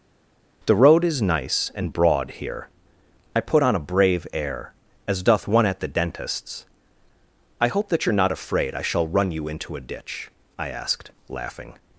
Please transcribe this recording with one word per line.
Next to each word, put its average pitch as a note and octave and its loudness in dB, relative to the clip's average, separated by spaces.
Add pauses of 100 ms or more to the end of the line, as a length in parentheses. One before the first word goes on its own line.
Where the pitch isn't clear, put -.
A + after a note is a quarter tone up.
(640)
The A2 4
road D3+ 8
is D#3 -2
nice D#2+ -2
and F2+ -4
broad D2+ 2
here." A1+ -10 (640)
I A#2 4
put D3+ 2
on B2 2
a F2 0
brave F2+ 2
air, C#2 -6 (340)
as F#2+ -2
doth G#2+ 2
one A2 4
at F#2+ -2
the - -4
dentist's." - -6 (920)
I B2+ 4
hope F#3+ -2
that - -2
you're A#2 2
not F#2+ 2
afraid D2+ -2
I C#2 -6
shall E2+ 0
run F#2+ 0
you D#2 -4
into D#2 -8
a C#2+ -8
ditch?" - -12 (280)
I D2+ -6
asked, A#1+ -8 (180)
laughing. A#1+ -10 (240)